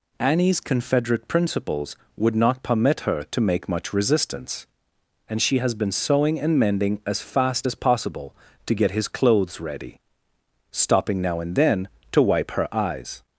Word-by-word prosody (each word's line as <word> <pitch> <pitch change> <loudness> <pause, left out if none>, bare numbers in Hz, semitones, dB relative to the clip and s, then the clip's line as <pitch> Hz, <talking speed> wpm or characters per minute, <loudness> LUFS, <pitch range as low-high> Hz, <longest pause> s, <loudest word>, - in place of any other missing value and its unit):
Annie's 170 +8 +3
Confederate 120 -2 0
principles 165 - -2 0.2
would 110 +1 +1
not 120 +4 +2
permit 120 +5 +2
her 75 - -2
to 125 - -1
make 90 -5 0
much 85 0 -4
resistance, 120 +10 -1 0.6
and 110 0 -3
she 135 - +4
has 125 -1 0
been 105 -3 -2
sewing 145 +9 +2
and 155 0 +2
mending 100 0 +1
as 105 0 -2
fast 130 -1 0
as 125 -3 -1
possible 120 - -1 0.3
to 115 - +1
get 100 -2 +2
his 110 0 -1
clothes 105 -8 +2
ready, 60 -1 -9 0.7
stopping 95 -2 +2
now 85 -2 -1
and 85 +1 -6
then 100 -11 +3 0.2
to - - +6
wipe - - +1
her - - -1
eyes. - - -4
115 Hz, 155 wpm, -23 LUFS, 100-130 Hz, 0.7 s, to